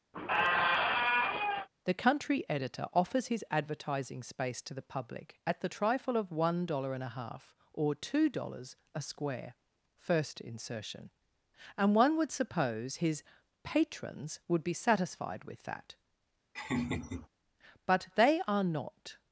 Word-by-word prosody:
The 180 - +2
country 280 +5 +2
editor 135 -4 -3
offers 200 +9 +2
his 235 -3 -2
advertising 145 -4 -3
space 125 -1 -5
to - - -10
the - - -9
public - - -10
at 170 +1 -1
the 185 - -2
trifle 240 +6 0
of 215 -4 0
one 165 +2 +1
dollar 135 -5 -2
and 130 - -6
a 130 - -6
half - - -11 0.2
or 150 -1 +1
two 305 - +2
dollars 130 - -8 0.2
a 155 - -5
square, 140 -2 -6 0.4
first 160 -5 -1
insertion, 115 -2 -9 0.7
and 205 +1 +5
one 265 +8 +7
would 320 -4 +1
suppose 135 - -2
his 160 -3 -1 0.4
"patrons" 300 - -2
would 170 -2 +2
be 175 +1 -2
satisfied 195 -2 0
with - - -15
that. - - -10 1.9
But 185 0 +3
they 290 +11 +7
are 205 -1 +2
not. 165 -5 -5
170 Hz, 125 wpm, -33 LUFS, 140-220 Hz, 1.9 s, one